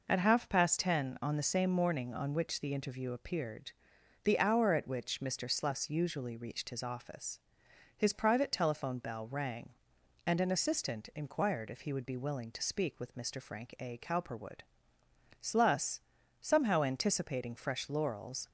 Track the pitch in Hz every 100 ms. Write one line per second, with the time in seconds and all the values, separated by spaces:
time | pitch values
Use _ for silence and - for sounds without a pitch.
0 | - 180 190 240 - 190 175 - 185 160
1 | 131 - 143 151 - 185 185 180 175 151
2 | 123 117 143 147 160 - 143 139 139 127
3 | 127 123 - 175 117 110 - _ _ _
4 | _ _ - 208 196 233 220 156 - 127
5 | - - 135 - 120 - 151 131 - 151
6 | 175 151 123 117 117 - - 120 123 120
7 | - - - - _ _ _ - - _
8 | 214 - 220 247 277 - 160 151 135 127
9 | 117 113 113 139 139 110 - - _ _
10 | _ _ - 170 185 185 - 320 - 110
11 | - - 147 - 202 135 110 131 151 135
12 | 127 127 139 139 113 - - - 170 -
13 | 123 127 117 131 - 107 120 - 127 120
14 | - 175 - 117 101 - - _ _ _
15 | _ _ _ - - 220 226 139 - -
16 | _ _ _ _ - 311 240 170 139 131
17 | 208 - - 127 120 120 - 127 - 147
18 | 151 104 101 131 -